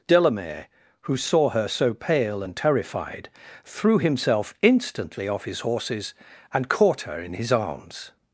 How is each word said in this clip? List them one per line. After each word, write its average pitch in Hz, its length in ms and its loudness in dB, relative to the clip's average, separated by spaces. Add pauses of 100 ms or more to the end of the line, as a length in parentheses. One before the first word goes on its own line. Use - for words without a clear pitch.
Delamere, 104 600 2 (340)
who 135 160 -2
saw 151 320 2
her 107 180 0
so 123 260 0
pale 107 500 -2
and 95 140 -8
terrified, 110 760 -2 (340)
threw 220 340 2
himself 127 640 0
instantly 113 680 0
off 101 180 -4
his 92 140 -8
horses 117 540 -6 (380)
and 131 160 -2
caught 196 340 2
her 82 180 -8
in 87 140 -8
his 113 180 -2
arms. 85 600 -4 (220)